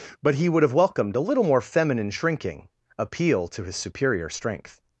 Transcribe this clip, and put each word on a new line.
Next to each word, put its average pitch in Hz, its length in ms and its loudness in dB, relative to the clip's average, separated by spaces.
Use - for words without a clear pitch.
But 143 120 4
he 160 140 2
would 160 140 4
have 127 100 2
welcomed 131 420 2
a 123 60 2
little 247 220 0
more 139 180 4
feminine 123 500 0
shrinking, 101 560 -4
appeal 110 520 0
to - 140 -10
his 92 120 -10
superior 95 540 -2
strength. - 520 -8